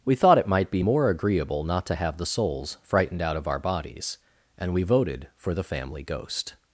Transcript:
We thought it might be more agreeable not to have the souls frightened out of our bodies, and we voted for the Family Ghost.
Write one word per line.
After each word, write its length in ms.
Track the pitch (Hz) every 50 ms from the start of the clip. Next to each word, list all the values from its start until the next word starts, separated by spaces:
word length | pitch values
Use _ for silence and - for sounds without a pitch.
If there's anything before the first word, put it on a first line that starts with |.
| _
We 120 | 131 135
thought 240 | - - 185 175 131
it 80 | -
might 240 | 101 95 95 95 -
be 100 | -
more 320 | 92 90 104 127 143 143 113
agreeable 560 | 90 78 - 104 101 85 71 - 73 73 78
not 220 | 80 87 90 -
to 80 | - 87
have 240 | 78 90 80 76 80
the 80 | 87
souls 520 | - - - 110 82 71 67 69 - - _
frightened 400 | _ - - 95 92 - 90 85
out 140 | 85 80 78
of 120 | 78 76 76
our 100 | 71 69
bodies, 600 | - 90 92 85 73 - - - - - - _ _ _ _ _ _ _ _ -
and 160 | 92 92 90
we 80 | 90
voted 460 | 92 87 123 131 127 80 67 67 69 - _
for 180 | _ - 95 85
the 80 | 87
Family 400 | 90 - - 71 67 67 71 73
Ghost. 520 | 69 - 78 67 - - - - - - - _ _ _